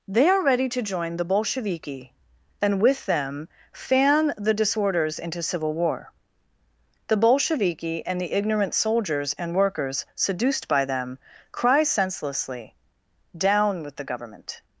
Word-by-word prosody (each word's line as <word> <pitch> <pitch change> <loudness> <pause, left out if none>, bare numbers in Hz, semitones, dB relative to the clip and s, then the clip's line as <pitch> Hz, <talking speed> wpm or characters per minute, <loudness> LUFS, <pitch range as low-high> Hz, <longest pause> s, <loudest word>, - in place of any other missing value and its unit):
They 230 - +4
are 385 0 +4
ready 260 -2 +3
to 250 0 -2
join 175 -6 -4
the 175 - -2
Bolsheviki, 190 - -3 0.5
and 200 -1 +1
with 265 +4 +3
them 145 -4 -2 0.2
fan 285 +3 +3
the 215 +1 0
disorders 200 -7 0
into 170 0 -6
civil 155 -2 -2
war. 170 +1 -2 1.0
"The 220 - +2
Bolsheviki 205 - +2
and 185 0 -2
the 180 -2 -4
ignorant 205 -1 0
soldiers 165 -11 0
and 170 -1 -5
workers 160 -9 0
seduced 240 +8 0
by 140 -1 +2
them 130 -1 -4 0.3
cry 265 +5 +3
senselessly: 145 - -2 0.6
'Down 200 -1 +2
with 145 -1 -12
the 145 - -6
Government! 120 -5 -9
190 Hz, 135 wpm, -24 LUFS, 155-220 Hz, 1.0 s, They